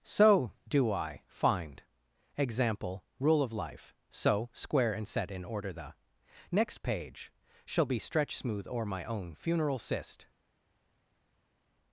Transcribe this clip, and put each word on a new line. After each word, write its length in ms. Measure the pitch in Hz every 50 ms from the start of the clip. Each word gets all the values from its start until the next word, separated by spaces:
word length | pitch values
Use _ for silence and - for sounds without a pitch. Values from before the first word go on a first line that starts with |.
| _
So, 480 | - - - 208 220 208 175 131 104 - _ _
do 240 | - 151 143 127 113
I 320 | 101 90 80 78 73 - _
find 560 | _ - - - 131 107 92 82 73 69 - - _ _ _ _ _ _ _ _ _ _
example, 680 | - 143 123 107 120 123 113 107 - - 92 92 95 _ _ _ _
rule 240 | 131 151 160 151 139
of 100 | 113 113
life; 400 | 107 107 107 - - - - _ _ _ _
So, 400 | - - - 139 107 104 113 -
square 420 | _ - - - - 139 123 113 98
and 140 | 104 110
set 220 | - - 117 95 85
in 160 | 95 92 90
order 260 | 85 113 107 90 98
the 220 | 82 82 78 71 - _ _ _ _ _ _ _ - - - -
Next 300 | - 190 226 - - - -
page, 500 | 127 110 90 - 135 - - - - _ _ _ _ _ - _
Shall 200 | - - - 151
be 140 | 120 131 113
stretch 360 | - - - 160 147 - -
smooth 320 | - - 123 107 101 95
o'er 180 | - 123 117 113
my 180 | 104 98 92 -
own 320 | - 117 104 92 87 82
funeral 420 | - - 165 170 165 156 147 139
cyst. 480 | 117 - - 127 85 71 - - - - _ _ _ _ _ _ _ _ _ _ _ _ _ _ _ _ _ _ _ _ _ _ _ _ _ _ _ _ _ _ _ _ _